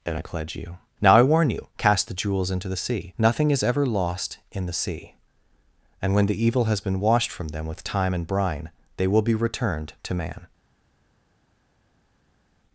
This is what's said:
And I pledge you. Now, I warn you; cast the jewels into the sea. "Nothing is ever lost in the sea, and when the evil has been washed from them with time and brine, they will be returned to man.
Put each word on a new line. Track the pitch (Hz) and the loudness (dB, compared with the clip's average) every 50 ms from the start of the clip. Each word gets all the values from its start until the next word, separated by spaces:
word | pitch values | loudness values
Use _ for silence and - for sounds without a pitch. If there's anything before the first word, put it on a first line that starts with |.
| _ | _
And | 85 80 | -4 -6
I | 78 | -6
pledge | 80 - - 82 80 80 - | -6 -6 -6 -6 -6 -6 -8
you. | - - 85 87 - _ _ _ _ | -10 -10 -10 -14 -16 _ _ _ _
Now, | 104 98 98 | 6 8 8
I | 113 127 | 8 8
warn | 139 156 165 165 135 | 6 4 4 4 2
you; | 85 - - _ _ | 0 -2 -6 _ _
cast | - - 107 104 - - | 2 4 4 4 4 0
the | - 92 | -6 -8
jewels | - - 101 98 95 92 92 | -6 -2 -2 0 0 0 -2
into | 95 92 - | -2 -4 -4
the | 92 92 | -4 -6
sea. | - - - 123 95 87 87 - | -6 -4 -4 -4 -4 -6 -8 -2
"Nothing | - 110 113 117 - 151 151 | 2 2 2 4 2 2 2
is | 143 127 107 | 2 2 0
ever | 117 123 143 143 | 0 0 0 0
lost | 131 113 98 90 87 87 85 - - - - _ _ | 0 0 0 0 -2 -2 -4 -8 -10 -12 -18 _ _
in | - 98 92 | -6 -4 -4
the | 87 87 | -4 -4
sea, | - - 98 85 76 - - _ _ _ _ _ _ _ _ _ _ _ _ _ _ _ _ _ _ | -6 -6 -6 -6 -8 -10 -16 _ _ _ _ _ _ _ _ _ _ _ _ _ _ _ _ _ _
and | - 95 98 | 0 2 2
when | 104 101 | 2 2
the | 98 104 95 113 | 2 0 2 0
evil | 117 113 127 117 | 2 2 2 2
has | 107 110 - | 2 0 0
been | - 101 95 92 | 0 -2 -2 0
washed | 98 107 117 120 - - | 2 2 2 2 0 -4
from | - - 87 - | -8 -8 -8 -8
them | 80 78 80 | -6 -6 -6
with | 80 80 - - | -6 -8 -8 -10
time | - - 98 95 92 92 | -4 -2 0 0 0 0
and | 87 85 | -2 -2
brine, | - 98 98 98 90 78 73 78 80 _ _ _ _ _ | -2 -2 -2 0 -2 -2 -6 -8 -12 _ _ _ _ _
they | - 95 | -2 0
will | 95 101 110 | 2 2 2
be | 104 117 113 | 2 2 0
returned | 107 117 113 - - 123 104 82 78 80 78 - _ - | 0 0 -4 -2 -2 -2 -2 -2 -4 -6 -8 -12 _ -8
to | - 92 | -4 -4
man. | 87 82 85 82 - - _ _ _ _ _ _ _ _ _ _ _ _ _ _ _ _ _ _ _ _ _ _ _ _ _ _ _ _ _ _ _ _ _ _ _ _ _ _ _ _ _ _ _ _ _ | -4 -4 -6 -10 -12 -16 _ _ _ _ _ _ _ _ _ _ _ _ _ _ _ _ _ _ _ _ _ _ _ _ _ _ _ _ _ _ _ _ _ _ _ _ _ _ _ _ _ _ _ _ _